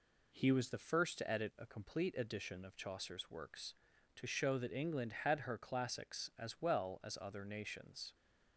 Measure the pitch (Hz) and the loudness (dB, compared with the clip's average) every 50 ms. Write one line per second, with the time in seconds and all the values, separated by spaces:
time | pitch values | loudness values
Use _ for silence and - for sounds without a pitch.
0 | _ _ _ _ _ _ _ - - 131 131 131 117 - - 107 - - - 165 | _ _ _ _ _ _ _ 4 6 6 8 6 4 2 -2 -6 0 2 4 4
1 | 175 - - - - - 110 107 110 101 _ - 117 - - 113 101 - - 160 | 4 4 0 -4 0 0 2 2 2 -2 _ -8 -14 -10 -8 -10 -10 -2 0 2
2 | 180 190 - - 123 110 113 98 - - 95 92 92 95 - - - 101 95 95 | 2 2 2 0 -2 0 -2 -4 -2 -4 -6 -6 -8 -10 -10 -6 -6 -4 -4 -4
3 | - - 90 87 - - - 82 73 - - - - - - _ _ _ _ - | -6 -6 -6 -8 -8 -6 -6 -8 -8 -8 -8 -8 -8 -10 -10 _ _ _ _ -20
4 | _ _ _ - - 123 - - 151 135 135 131 120 120 - 127 151 170 160 135 | _ _ _ -8 -4 -2 2 4 4 4 4 4 2 0 0 0 0 2 2 0
5 | 120 113 - - - 139 156 147 127 127 117 - - - 131 123 123 120 - - | 0 0 -2 0 4 4 4 4 2 -2 -2 -2 -2 -2 0 0 0 0 -2 -6
6 | - _ - - - - _ - 113 113 - _ 160 170 156 110 92 92 95 - | -6 _ -6 -8 -8 -8 _ -8 -8 -8 -6 _ 2 4 4 4 4 0 -4 -6
7 | - 107 - - - 101 101 101 101 101 104 107 104 - - - - - - - | -6 -6 -6 -4 -4 -4 -4 -6 -6 -4 -4 -4 -4 -4 -6 -8 -10 -12 -10 -10
8 | - - - _ _ _ _ _ _ _ _ | -10 -10 -12 _ _ _ _ _ _ _ _